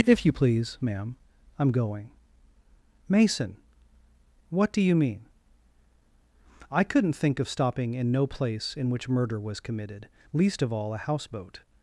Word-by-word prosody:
If 240 -4 +6
you 155 - +7
please, 115 -5 +1
ma'am, 115 -1 -4 0.4
I'm 140 -2 +4
going."" 110 -3 -2 1.0
Mason! 190 - +3 0.9
What 200 +5 +2
do 210 - +2
you 185 -2 +5
mean?"" 115 -9 0 1.4
I 180 +6 +4
couldn't 195 - +2
think 145 -2 0
of 135 - -1
stopping 125 -3 -1
in 120 -1 -1
no 135 +2 +3
place 120 -5 -4
in 130 -4 -2
which 125 +2 -3
murder 125 -3 0
was 105 -1 -7
committed, 105 -1 -9 0.2
least 180 +5 +2
of 135 -4 +1
all 105 -1 -4
a - - -5
houseboat. 125 -8 -6
125 Hz, 145 wpm, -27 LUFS, 110-150 Hz, 1.4 s, you